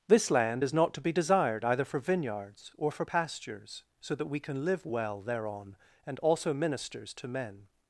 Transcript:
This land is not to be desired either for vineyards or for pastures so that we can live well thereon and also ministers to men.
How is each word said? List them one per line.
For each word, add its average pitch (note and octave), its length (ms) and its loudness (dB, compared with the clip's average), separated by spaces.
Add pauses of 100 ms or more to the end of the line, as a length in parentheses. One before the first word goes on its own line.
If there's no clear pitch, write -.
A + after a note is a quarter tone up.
This G#3+ 240 8
land B2 340 4
is C3 100 0
not D#3+ 220 4
to D3 60 -10
be D#3+ 120 0
desired D#3 520 2
either B2+ 200 4
for - 140 -4
vineyards A2+ 760 -4
or D3 140 0
for - 140 -6
pastures D#3 840 -4 (160)
so - 160 -6
that D3 100 -4
we D3 140 -4
can C#3 260 -6
live F#3 200 -2
well A2 360 -2
thereon G#2 540 -6 (300)
and C#3 140 -8
also D#3+ 340 2
ministers C3+ 600 -4
to - 140 -12
men. A2+ 360 -8 (260)